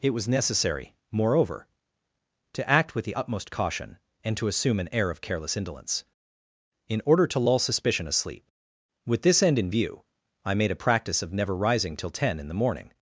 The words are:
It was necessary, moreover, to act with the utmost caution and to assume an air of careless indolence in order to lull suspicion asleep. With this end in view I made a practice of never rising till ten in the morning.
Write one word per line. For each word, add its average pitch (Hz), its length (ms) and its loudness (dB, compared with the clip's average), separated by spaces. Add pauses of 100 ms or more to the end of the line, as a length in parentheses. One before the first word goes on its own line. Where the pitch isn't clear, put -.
It 135 140 0
was 107 120 -4
necessary, 98 680 0 (160)
moreover, 110 560 2 (840)
to - 140 -4
act 151 280 2
with 113 100 -2
the 98 100 -6
utmost 113 380 -6
caution - 460 -4 (260)
and 113 140 0
to 113 100 0
assume 104 320 0
an 87 140 -4
air 104 160 2
of 82 120 -8
careless 85 360 -4
indolence 85 480 -6 (840)
in 110 180 -2
order 165 220 6
to - 120 -2
lull 123 200 4
suspicion 110 480 -2
asleep. - 360 -4 (640)
With 117 160 0
this 175 200 4
end 160 180 4
in 92 100 0
view 95 360 -2 (420)
I 98 80 0
made 104 180 2
a - 140 -6
practice 113 360 2
of 87 120 -8
never 98 220 -2
rising 98 420 0
till 87 140 -6
ten 87 280 -2
in 73 80 -8
the 78 60 -8
morning. 95 400 -2 (220)